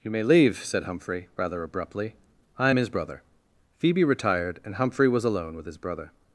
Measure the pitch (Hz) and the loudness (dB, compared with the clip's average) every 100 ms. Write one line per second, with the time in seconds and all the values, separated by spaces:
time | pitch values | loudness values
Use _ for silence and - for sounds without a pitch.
0 | 110 110 110 170 135 92 - 101 - 87 | -4 -4 4 6 6 2 -4 -4 -4 -8
1 | - 90 90 - 90 87 82 90 85 101 | -6 -8 -8 -6 -4 -4 -6 -8 -8 -6
2 | 107 - _ _ _ - 131 131 113 98 | -8 -10 _ _ _ 0 2 2 0 -4
3 | 76 69 _ _ _ _ _ _ 160 175 | -6 -12 _ _ _ _ _ _ 0 2
4 | 160 131 107 90 87 87 107 98 131 - | 2 2 2 0 -2 -6 -12 -4 -2 4
5 | 135 120 117 98 80 80 82 76 92 82 | 4 4 0 -2 -6 -10 -14 -10 -8 -8
6 | 76 _ _ | -12 _ _